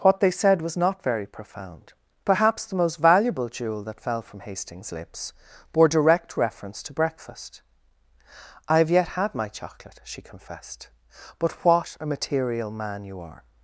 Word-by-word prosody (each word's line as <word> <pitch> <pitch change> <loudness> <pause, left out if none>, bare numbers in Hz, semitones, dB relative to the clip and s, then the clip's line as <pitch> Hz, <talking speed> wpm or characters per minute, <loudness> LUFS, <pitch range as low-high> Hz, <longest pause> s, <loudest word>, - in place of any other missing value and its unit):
What 195 0 +6
they 190 -2 +4
said 195 -1 +3
was 165 0 -5
not 185 +2 0
very 115 -6 -2
profound. 100 -6 -15 0.3
Perhaps 220 +3 +3
the 205 -3 -9
most 170 -2 +1
valuable 165 - +4
jewel 110 -3 -6
that 110 +1 -11
fell 115 -1 -4
from 100 - -17
Hastings' 95 -2 -10
lips 85 0 -9 0.4
bore 160 0 +8
direct 160 +2 +3
reference 100 -2 -3
to 145 - -10
breakfast. 160 +2 -5 1.1
"I 160 +1 +5
have 165 0 +4
yet 180 0 +4
had 205 +3 -3
my 110 - -3
chocolate," 105 - -15
she - - -11
confessed, - - -15 0.5
"but 165 0 -3
what 170 -1 +3
a 155 - -7
material 125 -6 -2
man 105 -2 -7
you 95 -2 -12
are." 85 -2 -15
150 Hz, 165 wpm, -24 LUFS, 105-175 Hz, 1.1 s, bore